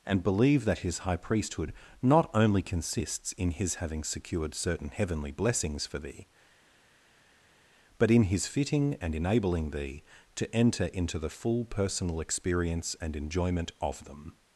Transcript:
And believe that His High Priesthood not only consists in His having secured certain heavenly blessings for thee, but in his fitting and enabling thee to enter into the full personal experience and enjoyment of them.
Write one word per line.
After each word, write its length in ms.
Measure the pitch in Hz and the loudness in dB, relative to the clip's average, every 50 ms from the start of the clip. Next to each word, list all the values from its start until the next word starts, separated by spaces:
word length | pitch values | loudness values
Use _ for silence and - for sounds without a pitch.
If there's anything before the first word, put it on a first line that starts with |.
| _ | _
And 180 | - 98 92 87 | 0 0 2 2
believe 420 | 104 95 98 123 143 147 139 110 | 2 4 6 6 6 6 4 4
that 140 | 107 92 - | 0 0 0
His 200 | - 92 85 - | -2 -4 -4 -2
High 180 | - 95 87 | -2 -2 -2
Priesthood 560 | 85 - - 113 110 98 - - - 82 73 - - - - - - | -2 0 0 0 0 0 -2 -4 -4 -4 -6 -6 -14 -18 -20 -10 0
not 280 | - 127 147 165 160 - - | 4 6 6 6 4 4 4
only 280 | 110 113 110 101 98 | 6 6 6 6 4
consists 720 | 87 - 92 82 78 - - - 78 - - - - - - | 2 0 -4 -4 -2 -2 -4 -4 -4 -4 -6 -8 -8 -10 -4
in 180 | - 92 87 | -2 -2 -2
His 240 | 80 - 101 85 - | 0 -2 -4 -4 -2
having 280 | - 85 78 78 78 73 | -4 -4 -6 -4 -6 -6
secured 520 | - - - - - 98 85 78 76 - | -6 -8 -8 -6 -4 -2 -2 -2 -2 -4
certain 340 | - - 92 85 - 73 73 | -4 -2 -2 -2 -2 -6 -8
heavenly 420 | - - 107 87 85 76 73 71 | -4 -4 -2 -2 -2 -4 -4 -6
blessings 540 | 71 - 95 117 120 - - 78 76 71 - | -4 0 0 0 0 0 -2 -2 -4 -6 -8
for 140 | - - 73 | -8 -8 -10
thee, 280 | 73 69 - - - _ _ _ _ _ _ _ _ _ _ _ _ _ _ _ _ _ _ _ _ _ _ _ _ _ _ _ _ _ _ _ _ _ _ _ | -10 -10 -14 -16 -20 _ _ _ _ _ _ _ _ _ _ _ _ _ _ _ _ _ _ _ _ _ _ _ _ _ _ _ _ _ _ _ _ _ _ _
but 100 | 117 107 | 6 8
in 140 | 117 120 113 | 8 6 6
his 240 | 87 101 90 - | 6 2 0 0
fitting 500 | - - 139 143 - 151 147 143 143 143 - | -2 -2 -2 0 2 2 2 2 0 0 -2
and 120 | 90 82 78 | -4 -2 -2
enabling 580 | 78 82 92 110 120 98 92 87 82 78 76 | 0 0 2 2 2 2 2 0 0 -2 -2
thee 320 | 71 73 71 69 67 76 _ - - - _ _ _ | -4 -6 -6 -6 -8 -12 _ -20 -20 -20 _ _ _
to 200 | - 113 - - | -8 -8 -2 2
enter 300 | 113 117 120 - - 95 | 4 4 4 4 2 -4
into 340 | 80 - 95 90 85 - 82 | -2 0 -2 -2 -2 -2 -4
the 120 | 78 78 | -6 -6
full 340 | - - - 117 117 120 120 | -8 -4 -2 -2 -2 -2 -2
personal 560 | - - - 98 95 - - 95 90 82 80 | -4 -2 -2 -2 -2 -2 -2 -4 -2 -2 -4
experience 720 | 78 - - - - 92 87 87 87 85 85 85 82 - - - | -4 -4 -6 -4 -2 0 2 2 2 0 0 -2 -4 -6 -8 -6
and 140 | 87 80 76 | -8 -6 -6
enjoyment 560 | 76 73 76 78 90 87 90 90 85 85 - - _ | -6 -8 -4 -2 0 0 2 0 0 -2 -6 -8 _
of 240 | - 76 - - - | -4 -4 -4 -6 -14
them. 320 | - 69 73 73 80 - _ _ _ _ | -16 -16 -16 -16 -18 -18 _ _ _ _